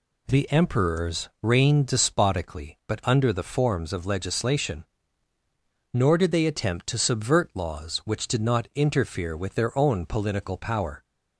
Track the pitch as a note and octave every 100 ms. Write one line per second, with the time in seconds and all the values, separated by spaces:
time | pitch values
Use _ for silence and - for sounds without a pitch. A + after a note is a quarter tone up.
0 | _ _ - C3+ - D3 F3 A2+ F2+ E2
1 | E2+ D#2+ - _ G#2+ B2 C#3 D3 C3+ B2+
2 | - - G2+ F#2 - - C#2+ - - G#2+
3 | - C3+ C3 F#2 - - B2 F2+ D#2+ F#2
4 | F2+ G2 F2+ - A#2+ C#3+ - D#2+ - _
5 | _ _ _ _ _ _ _ _ _ A#2+
6 | C3+ E3+ F3+ E3+ D#3+ D3 G#2 F2 - A#2
7 | - A2+ G#2+ E3 E3 - E2 D2+ D#2+ -
8 | - G#2+ - - A2+ A#2+ A#2 C#3 D3 C#3+
9 | G#2+ - E2+ D#2+ F#2+ - A2+ - D3 G2+
10 | E2 A2 G#2 G2+ - F2+ - A2+ E2 D2+
11 | _ _ _